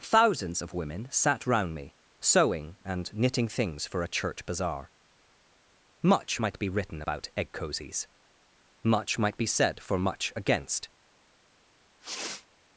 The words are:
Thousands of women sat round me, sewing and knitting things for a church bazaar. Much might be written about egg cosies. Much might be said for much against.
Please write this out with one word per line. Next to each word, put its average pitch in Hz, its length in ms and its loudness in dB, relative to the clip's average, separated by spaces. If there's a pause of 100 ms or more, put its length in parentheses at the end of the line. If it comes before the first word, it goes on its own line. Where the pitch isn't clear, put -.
Thousands 214 600 4
of 87 120 -8
women 87 380 -4
sat - 340 0
round 104 280 2
me, 69 200 -10 (280)
sewing 92 640 4
and 90 280 -2
knitting 117 360 2
things 82 360 -2
for 90 160 -2
a 85 60 -2
church - 380 -4
bazaar. 85 440 -4 (1120)
Much 175 380 2
might 110 220 -2
be 98 100 -2
written 90 320 -2
about 76 380 -6
egg 90 160 -4
cosies. - 540 -8 (760)
Much 110 360 2
might 104 180 0
be 113 100 -2
said 104 340 0
for - 160 0
much - 380 0
against. 101 540 -2 (1900)